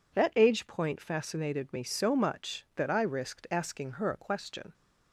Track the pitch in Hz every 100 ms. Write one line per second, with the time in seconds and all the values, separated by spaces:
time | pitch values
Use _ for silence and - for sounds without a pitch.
0 | _ - 320 240 226 220 - - 160 -
1 | - 156 - 160 151 143 131 127 123 -
2 | 202 277 185 - - - _ - 135 196
3 | 214 135 127 - - 175 165 - 135 127
4 | 202 - - 202 - - - - _ _
5 | _